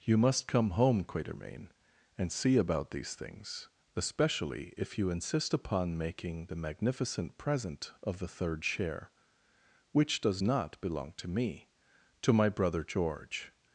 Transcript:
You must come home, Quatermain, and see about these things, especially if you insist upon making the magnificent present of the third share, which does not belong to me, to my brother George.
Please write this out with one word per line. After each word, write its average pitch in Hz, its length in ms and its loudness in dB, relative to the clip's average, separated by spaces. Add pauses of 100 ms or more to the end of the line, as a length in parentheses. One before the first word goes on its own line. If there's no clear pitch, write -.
You 110 140 6
must 123 300 4
come 113 240 4
home, 113 320 4
Quatermain, - 640 -8 (480)
and 90 140 0
see 131 260 4
about 82 320 2
these - 240 -8
things, - 560 -12 (260)
especially 82 800 -2
if - 220 -6
you 95 140 2
insist 92 420 -2
upon 90 420 0
making 82 520 -4
the 85 100 -8
magnificent 104 800 -4
present 113 560 -4 (100)
of 92 180 -4
the 90 80 -6
third 80 360 -4
share, - 480 -4 (800)
which 147 280 2
does 95 200 0
not 101 440 0
belong 80 320 -4
to - 160 -10
me, 107 400 -4 (500)
to 123 140 4
my 107 160 6
brother 85 340 2
George. - 680 -4 (200)